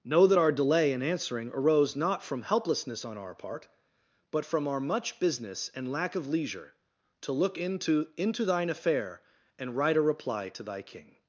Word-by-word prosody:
Know 170 +5 +7
that 195 -1 +7
our 160 -3 +6
delay 145 +1 +4
in 130 0 -3
answering 125 -7 -2
arose 145 0 +3
not 180 +6 0
from 135 -4 -6
helplessness 175 - -1
on 115 -3 -9
our 95 -3 -11
part, - - -11 0.6
but 155 -1 -1
from 155 -1 -1
our 140 -1 -1
much 225 - -3
business 120 - -2
and 130 -1 -6
lack 180 +6 -2
of 160 -7 -4
leisure 160 +1 -3 0.5
to 140 - -4
look 190 +8 0
into 175 -4 0
into 225 +6 -1
thine 175 -3 +1
affair 165 - -1 0.3
and 125 -2 -7
write 150 +3 +3
a 155 - +5
reply 125 -10 -1
to 115 - -12
thy 100 -2 -8
King.' - - -19
150 Hz, 185 wpm, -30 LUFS, 130-175 Hz, 0.6 s, Know